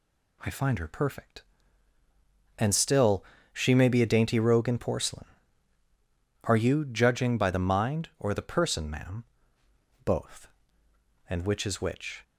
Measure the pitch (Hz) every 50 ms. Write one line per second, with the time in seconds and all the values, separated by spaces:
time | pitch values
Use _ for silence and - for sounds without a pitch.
0 | _ _ _ _ _ _ _ _ - - - - 139 135 123 - 85 - - -
1 | 147 135 - - - _ _ - _ _ _ _ _ _ _ _ _ _ _ _
2 | _ _ _ _ _ _ _ _ _ _ _ - 117 104 98 - - - 139 139
3 | 127 107 101 95 - - - _ _ _ _ - - - 127 127 131 127 120 123
4 | 120 107 120 110 113 113 123 113 110 117 117 117 117 123 120 117 - 127 120 123
5 | - - - - - _ - _ _ _ _ _ _ _ _ _ _ _ _ _
6 | _ _ _ _ _ _ _ _ - - 113 110 110 123 139 151 151 135 117 110
7 | 120 123 127 - 127 123 120 110 104 92 90 92 92 92 95 98 110 127 151 160
8 | 160 - _ _ - 101 101 - - - - 170 170 - - - 78 76 78 73
9 | - 90 92 113 117 _ _ _ _ _ _ _ _ _ _ _ _ _ _ _
10 | _ - 92 73 - - - - - - _ _ _ _ _ _ _ _ _ _
11 | _ _ _ _ _ _ 92 87 87 104 104 - - 107 90 - 95 85 - -
12 | - - - - - _ _